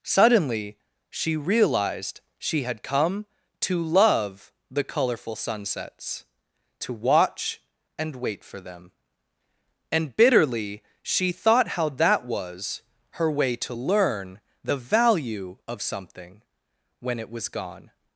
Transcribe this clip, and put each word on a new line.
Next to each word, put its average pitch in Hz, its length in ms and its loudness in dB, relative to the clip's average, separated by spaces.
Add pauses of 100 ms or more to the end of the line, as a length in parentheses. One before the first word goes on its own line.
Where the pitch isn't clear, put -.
Suddenly 147 720 2 (320)
she - 280 -2
realized 135 840 2 (160)
she - 260 -2
had 120 200 -6
come 175 420 0 (360)
to 175 220 -2
love 156 720 2 (180)
the 139 120 0
colorful 123 520 -4
sunsets, - 880 -8 (540)
to - 140 -8
watch 131 680 0 (360)
and 156 180 -6
wait 120 300 -4
for 101 160 -12
them. 90 300 -16 (1000)
And 160 240 -2
bitterly 127 680 4 (200)
she 147 300 -2
thought 226 360 2
how 165 200 -2
that 156 360 0
was 98 580 -6 (300)
her 160 180 0
way 135 260 0
to - 180 -8
learn 120 680 0 (220)
the 139 140 0
value 127 840 0 (100)
of 120 120 -8
something 95 640 -10 (580)
when 120 180 -2
it 113 120 -10
was 113 180 -8
gone. 92 420 -10 (240)